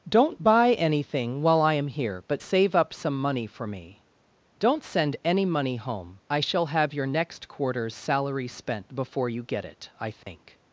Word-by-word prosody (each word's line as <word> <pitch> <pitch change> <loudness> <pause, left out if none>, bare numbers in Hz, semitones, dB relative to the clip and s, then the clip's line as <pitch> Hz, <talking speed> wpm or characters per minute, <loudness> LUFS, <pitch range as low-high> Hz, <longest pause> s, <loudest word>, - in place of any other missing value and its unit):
Don't 265 +10 +4
buy 235 +2 +7
anything 145 - -1
while 165 -1 +6
I 155 0 +5
am 145 -1 -1
here 115 -10 -4
but 145 - -2
save 190 0 +3
up 160 - +3
some 140 -4 -3
money 135 -5 -1
for 115 +2 -10
me. 95 -1 -12 0.6
Don't 265 +7 +2
send 150 -5 0
any 190 +3 +3
money 145 -8 0
home. 100 -6 -9
I 145 0 +2
shall 170 +3 +1
have 150 -1 +1
your 140 -2 -2
next 160 +4 -3
quarter's 125 -5 -3
salary 135 -2 -1
spent 120 -2 -8
before 130 -1 -3
you 120 +1 -5
get - - -5
it, - - -14
I - - -5
think. - - -18
140 Hz, 185 wpm, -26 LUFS, 125-165 Hz, 0.6 s, buy